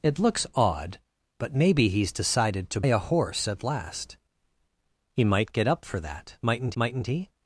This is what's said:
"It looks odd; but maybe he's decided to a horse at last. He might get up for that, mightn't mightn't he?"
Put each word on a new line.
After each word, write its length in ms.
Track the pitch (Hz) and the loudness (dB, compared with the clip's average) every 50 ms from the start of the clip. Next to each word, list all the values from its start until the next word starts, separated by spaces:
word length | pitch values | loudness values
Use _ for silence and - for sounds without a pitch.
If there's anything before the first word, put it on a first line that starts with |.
| - | 0
"It 140 | 156 143 | -2 0
looks 300 | 151 208 233 220 - - - - | 2 0 0 0 0 -6 -2 0
odd; 440 | 135 117 98 76 73 76 85 98 - _ _ _ _ _ _ _ | 2 2 2 2 -2 -8 -10 -12 -14 _ _ _ _ _ _ _
but 160 | _ - - 135 | _ -8 -2 2
maybe 360 | 135 160 185 190 139 117 104 | 2 4 4 6 6 4 4
he's 220 | 92 104 101 92 | 4 2 0 0
decided 600 | - - 101 - - 123 113 110 95 95 92 - | -2 -4 -4 0 0 2 0 0 0 -4 -6 -2
to 100 | - 107 92 | 2 4 6
a 140 | 135 120 104 | 6 4 2
horse 480 | - - 165 170 120 - - - - | 2 0 0 0 0 0 -4 -6 -4
at 160 | 110 101 - - | -4 -6 -4 -4
last. 540 | 123 147 123 82 80 - - - - - _ _ _ _ _ _ _ _ _ _ _ _ _ _ _ _ _ _ _ _ | -4 -4 -4 -6 -8 -10 -12 -12 -12 -16 _ _ _ _ _ _ _ _ _ _ _ _ _ _ _ _ _ _ _ _
He 120 | - 117 | 0 2
might 280 | 104 98 101 110 - - | 2 2 0 0 -2 -2
get 140 | 120 107 | -2 0
up 180 | 120 170 - - | 0 0 -2 -4
for 140 | - - 95 | -10 -8 -8
that, 380 | 80 76 73 78 - - - _ | -8 -8 -12 -14 -16 -20 -16 _
mightn't 340 | - 117 117 113 131 123 - | -4 -4 -2 -2 -4 -6 -2
mightn't 340 | 120 117 120 120 131 117 | -2 -4 -2 -2 -6 -6
he?" 220 | 117 131 170 190 _ _ _ _ | -4 -6 -6 -6 _ _ _ _